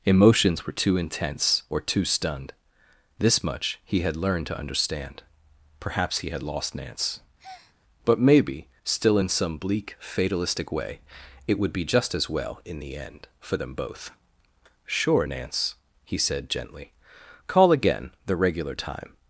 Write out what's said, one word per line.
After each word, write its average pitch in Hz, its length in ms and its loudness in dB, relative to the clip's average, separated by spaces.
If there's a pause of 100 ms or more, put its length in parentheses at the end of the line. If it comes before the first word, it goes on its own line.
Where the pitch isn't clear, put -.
Emotions 95 600 6
were - 80 -6
too 95 240 2
intense 78 720 -2
or 76 100 -2
too - 240 0
stunned. 71 500 -4 (680)
This 110 240 2
much - 420 -4
he 95 160 0
had 82 160 -2
learned 90 300 -2
to - 120 -6
understand. 71 640 -6 (580)
Perhaps - 400 -2
he - 120 -6
had 80 100 -6
lost 73 320 -6
Nance. - 460 -8 (840)
But 113 160 4
maybe, 127 460 4 (180)
still 104 360 2
in 95 100 2
some 82 300 -2
bleak, 98 420 -4
fatalistic 92 720 -2
way 62 300 -6 (460)
it 101 140 0
would 98 100 2
be 90 140 -4
just - 280 0
as 85 160 -4
well 64 360 -4
in 82 160 -10
the 69 160 -10
end, - 320 -14 (100)
for - 160 -4
them - 180 -6
both. 69 380 -8 (760)
"Sure, 135 400 2
Nance," 65 520 -6 (280)
he 90 140 -6
said - 320 -2
gently. 67 400 -8 (560)
"call 185 240 6
again 98 400 4 (160)
the 95 100 0
regular 82 380 0
time..." - 420 -10 (140)